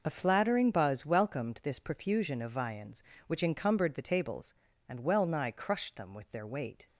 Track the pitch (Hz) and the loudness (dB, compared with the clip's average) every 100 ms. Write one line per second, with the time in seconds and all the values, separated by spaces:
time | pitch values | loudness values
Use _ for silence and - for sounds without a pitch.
0 | 156 - 180 190 214 247 247 185 147 135 | -6 0 4 4 4 4 4 4 4 2
1 | 147 175 208 139 117 117 147 131 - 151 | 2 4 4 0 -4 -4 -6 -6 -6 -4
2 | 190 220 170 127 117 123 120 107 104 - | 0 0 0 -2 -2 -4 -4 -6 -12 -14
3 | - - - 165 170 156 202 214 170 139 | -18 -20 -4 0 0 2 2 4 2 0
4 | - 180 170 - - - _ _ - 127 | -2 0 0 -6 -10 -18 _ _ -14 -6
5 | 135 208 175 160 123 - - - - - | 0 2 2 0 -2 -6 -4 -4 -4 -10
6 | 95 101 101 113 107 135 117 - - | -12 -14 -10 -10 -8 -6 -8 -10 -20